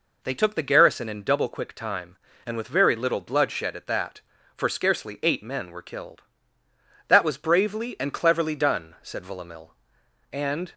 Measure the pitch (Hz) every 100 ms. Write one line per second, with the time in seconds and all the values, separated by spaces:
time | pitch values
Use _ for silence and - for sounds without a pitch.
0 | _ _ 135 131 214 - 139 143 165 -
1 | 113 104 101 139 127 - 123 - 113 95
2 | 87 92 _ _ - 117 110 147 185 113
3 | 127 107 90 139 131 - 98 87 - 110
4 | 90 - _ _ _ - 127 - 214 -
5 | - - 170 135 107 135 90 87 - 110
6 | 87 92 _ _ _ _ _ _ _ _
7 | _ 175 165 131 160 175 208 208 240 220
8 | 139 - 165 165 156 147 147 104 80 82
9 | - 104 90 92 87 82 80 _ _ _
10 | _ _ _ 139 143 147 180